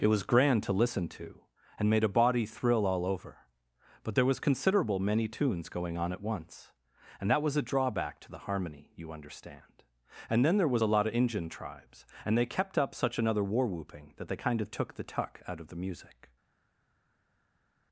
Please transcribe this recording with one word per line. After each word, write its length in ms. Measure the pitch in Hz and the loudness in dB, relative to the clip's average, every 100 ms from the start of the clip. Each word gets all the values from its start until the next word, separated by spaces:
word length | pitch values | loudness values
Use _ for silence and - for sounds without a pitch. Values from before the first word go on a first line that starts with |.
It 60 | 107 | 4
was 160 | 107 | 2
grand 400 | - 120 143 117 | 4 4 6 2
to 100 | - | 2
listen 360 | 98 120 - 85 | 2 2 0 -4
to, 340 | - 82 - _ _ _ - | -6 -14 -14 _ _ _ -2
and 100 | 107 | 2
made 160 | 110 | 4
a 60 | 107 | 4
body 380 | 98 120 123 110 | 4 4 2 -4
thrill 400 | - 120 117 101 | -2 2 2 2
all 180 | 92 | 0
over, 420 | 87 95 - - _ _ _ _ _ - | 0 -2 -6 -18 _ _ _ _ _ -10
but 140 | - | -2
there 100 | 110 | 2
was 140 | 127 131 | 2 2
considerable 600 | - 131 185 196 113 95 | 0 2 2 2 0 0
many 280 | 101 107 113 | 2 0 0
tunes 420 | - 143 87 82 | 0 0 0 -4
going 260 | 90 87 | -4 -4
on 160 | 85 87 | -2 -2
at 120 | 90 | -2
once, 500 | 104 98 82 - - _ _ _ - - | -4 -6 -8 -18 -20 _ _ _ -20 -6
and 100 | 98 | 0
that 140 | 143 | 2
was 120 | 147 | 2
a 60 | 139 | 0
drawback 580 | 120 135 131 107 76 - | 0 0 0 -2 -4 -8
to 100 | - | -16
the 160 | 78 - | -12 -4
harmony, 420 | 98 87 73 73 | -2 -2 -6 -18
you 160 | - 80 | -12 -10
understand; 720 | 78 73 - - 71 - _ _ _ _ - - | -10 -12 -14 -14 -16 -20 _ _ _ _ -20 0
and 160 | 113 | 4
then 140 | 143 202 | 4 4
there 160 | 160 | 2
was 100 | 120 | 2
a 120 | 110 | 4
lot 160 | 107 104 | 2 2
of 60 | |
Injun 340 | 117 123 104 82 | 2 0 0 -6
tribes, 580 | - 76 71 - - - - - | -8 -12 -12 -18 -20 -20 -10 0
and 100 | 113 | 2
they 80 | |
kept 320 | 120 - 196 - | 2 0 0 0
up 180 | 139 | -2
such 240 | - 120 - | 0 -2 0
another 240 | 113 107 | 0 0
war 240 | 98 113 123 | 0 0 0
whooping 460 | 85 78 78 73 - | -4 -8 -14 -18 -12
that 100 | 90 | -6
they 80 | 95 | -2
kind 240 | 127 117 | 0 0
of 100 | 104 | -2
took 260 | - 123 - | -4 -6 -6
the 120 | - | -6
tuck 320 | - - - - | -6 -6 -10 -10
out 140 | 85 | -10
of 60 | 80 | -8
the 80 | 87 | -6
music. 540 | 95 87 - _ - _ _ _ _ _ _ _ _ _ _ _ _ _ _ _ _ | -6 -6 -14 _ -20 _ _ _ _ _ _ _ _ _ _ _ _ _ _ _ _